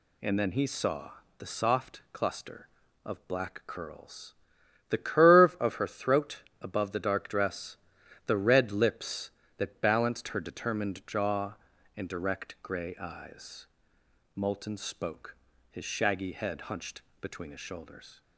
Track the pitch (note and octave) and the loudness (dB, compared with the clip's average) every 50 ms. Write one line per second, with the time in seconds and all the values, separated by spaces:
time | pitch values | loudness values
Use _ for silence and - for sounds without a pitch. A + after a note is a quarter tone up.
0 | _ _ _ _ - A2 G2+ G2+ G#2 G2 F#2 C3 C#3+ C3 - - - G2 D#2+ C#2+ | _ _ _ _ -4 -2 0 0 0 0 0 -2 -2 -2 -4 -2 0 0 -2 -2
1 | C2+ - - - _ _ _ _ - - - - A2+ A2+ B2 B2+ - - - - | -8 -14 -18 -20 _ _ _ _ -14 -12 -6 0 2 2 2 2 0 -8 -20 -20
2 | - _ - - - F#2+ - - - - - - - _ _ _ _ _ _ _ | -20 _ -6 -2 -2 -2 -2 -4 -14 -14 -16 -16 -18 _ _ _ _ _ _ _
3 | _ - G2 - _ - F2+ F#2 F#2 F2+ _ - _ - - F2+ E2+ D2+ D2+ - | _ -10 -10 -10 _ -6 -4 -4 -4 -6 _ -14 _ -10 -10 -8 -8 -10 -12 -16
4 | - - - - - - _ _ _ _ _ _ _ _ _ _ _ _ A2 - | -18 -18 -16 -16 -16 -18 _ _ _ _ _ _ _ _ _ _ _ _ -4 -2
5 | - - - D3+ D#3+ E3+ F3 F3+ F3+ E3 - - A#2+ A2+ - - G#2 - - - | -2 0 6 10 10 12 12 12 10 8 6 0 -2 -2 0 -2 -4 -4 -4 -6
6 | - B2+ C3 D3+ D3 - - - - - _ _ - G2 - G#2 G#2 G2+ G2+ G2+ | 2 4 4 4 4 -2 -14 -16 -16 -20 _ _ -12 -2 0 0 0 0 -2 -2
7 | - G#2+ G2 G2 - - - G2+ G2+ F#2+ - - - - - _ _ _ _ _ | 0 0 0 0 -2 -2 0 0 0 0 0 -6 -12 -14 -16 _ _ _ _ _
8 | _ - - - _ - A2+ G2+ G2 A2+ B2+ C3+ B2 G#2 G2+ G2+ A#2 G#2+ - - | _ -20 -20 -10 _ 0 0 2 6 6 6 6 6 4 0 2 2 2 2 -4
9 | - - - - - - _ _ _ _ _ - G2+ - - _ - G#2+ G#2+ A2+ | -10 -10 -8 -10 -10 -14 _ _ _ _ _ -6 -6 -6 -4 _ 2 2 4 4
10 | A#2 A#2+ A#2+ - - - - G#2 D#2+ E2+ - - - A#2+ A2+ G#2+ G#2 G2+ F2+ - | 2 0 -2 -4 -8 -6 -6 -4 -6 -6 -10 -6 -4 -2 -2 -2 -2 -4 -6 -8
11 | - - - G#2+ G2+ G#2 G#2 G2+ G2+ G2+ G#2 - _ _ _ _ _ - _ G#2 | -10 -6 -2 -2 0 0 0 -2 -4 -6 -8 -16 _ _ _ _ _ -16 _ -10
12 | F#2+ F2 F#2+ F2 F2 F#2+ F#2+ - - - - _ - - F#2 F2 E2+ F2 F2+ - | -8 -6 -6 -4 -2 -2 -2 -4 -6 -16 -16 _ -8 -6 -4 -4 -4 -6 -8 -10
13 | F2+ E2+ D#2+ - D2+ D2 - - - - - - - _ _ _ _ _ _ _ | -10 -10 -10 -12 -16 -16 -18 -18 -18 -18 -18 -18 -20 _ _ _ _ _ _ _
14 | _ _ _ _ _ _ _ G2 G2 G2+ G2+ - - G#2+ G#2+ G2+ - - - _ | _ _ _ _ _ _ _ -2 -2 -2 -2 -2 -6 -8 -8 -8 -8 -12 -8 _
15 | F#2 E2+ - - - - - _ _ _ _ _ _ _ _ - F2 - - - | -6 -8 -8 -10 -16 -20 -20 _ _ _ _ _ _ _ _ -12 -10 -8 -4 0
16 | A#2 G#2 G2+ F#2 F#2+ F#2 F2 - A2 G2 E2 - - - G#2 E2+ - - - - | 0 0 0 0 -4 -8 -6 -6 -6 -6 -6 -8 -8 -8 -8 -8 -8 -12 -14 -16
17 | _ _ _ _ - G2 - - F2 D2 C#2+ - - - F#2 E2+ D#2+ D#2+ D2+ - | _ _ _ _ -10 -10 -8 -10 -12 -12 -12 -14 -10 -10 -10 -10 -12 -14 -18 -20
18 | - - - - _ _ _ | -20 -20 -20 -20 _ _ _